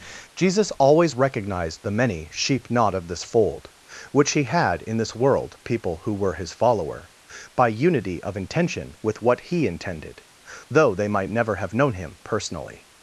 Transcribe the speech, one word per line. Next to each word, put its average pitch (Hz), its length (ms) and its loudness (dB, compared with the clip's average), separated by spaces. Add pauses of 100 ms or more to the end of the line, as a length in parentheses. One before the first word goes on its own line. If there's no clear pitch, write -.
(340)
Jesus 190 440 2
always 151 360 6
recognized 101 680 -2
the 104 80 -4
many 101 400 0
"sheep - 400 -2
not 113 240 2
of 85 140 -6
this 85 160 -8
fold" 98 460 0 (420)
which 139 180 4
he 147 140 0
had 117 380 0
in 113 140 -4
this 113 160 -2
world 110 520 0
people 101 400 -4
who 107 100 -2
were 98 200 -2
his 90 180 -10
follower 90 580 0 (460)
by 127 100 6
unity 110 560 0
of 98 140 -8
intention 95 680 -2
with 107 180 -2
what 120 200 2
he 165 260 -2
intended, 85 560 -8 (480)
though 127 240 4
they 104 140 0
might 98 220 0
never 107 260 0
have 98 160 -6
known 123 220 2
him 87 280 -10
personally. - 640 -8 (160)